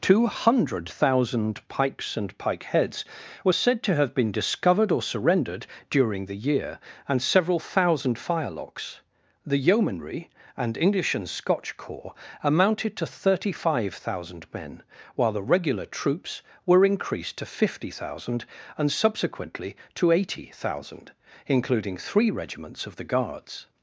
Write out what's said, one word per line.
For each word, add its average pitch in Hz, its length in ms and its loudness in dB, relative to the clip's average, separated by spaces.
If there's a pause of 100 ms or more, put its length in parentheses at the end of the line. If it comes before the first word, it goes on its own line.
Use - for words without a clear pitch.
Two 214 240 6
hundred 147 640 0
thousand 120 800 0
pikes - 500 -4
and 104 220 -4
pike 95 240 -4
heads 120 420 -2 (420)
were 180 80 4
said 247 320 2
to 185 100 2
have 143 180 2
been 113 200 2
discovered 180 580 2
or 143 100 2
surrendered 113 680 0 (200)
during 107 380 2
the 101 100 -6
year, 104 440 -2 (280)
and 131 140 2
several 175 380 4
thousand 165 560 2
firelocks. 92 840 -6 (460)
The 143 120 2
yeomanry, 131 720 0 (260)
and 113 200 -2
English 190 380 2
and 95 140 -4
Scotch - 480 -4
corps - 380 -12 (280)
amounted 196 540 2
to 165 100 -2
thirty 190 520 0
five 127 360 0
thousand 87 580 -8
men, 78 300 -10 (320)
while 117 180 2
the 104 120 -2
regular 135 420 0
troops - 560 -4 (240)
were 185 180 8
increased 190 540 -2
to - 80 -6
fifty - 460 -2
thousand 82 540 -6 (300)
and 147 140 0
subsequently - 840 -2 (180)
to 170 160 2
eighty 180 360 0
thousand, - 680 -8 (340)
including 117 520 2
three 220 340 2
regiments 82 560 -8
of 98 80 -14
the 92 80 -8
Guards. 90 600 -4 (180)